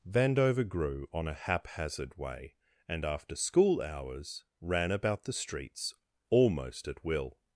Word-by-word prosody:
Vandover 130 +3 +4
grew 75 -7 -3
on 80 0 -3
a 75 - -3
haphazard - - -4
way 65 -1 -9 0.3
and 80 -2 -3
after 75 -1 -4
school 185 +1 +5
hours 70 -2 -8 0.2
ran 85 +1 +1
about 100 +1 0
the - - -5
streets - - -4 0.4
almost 95 - +4
at - - -9
will. 65 - -2
85 Hz, 135 wpm, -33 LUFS, 75-120 Hz, 0.4 s, school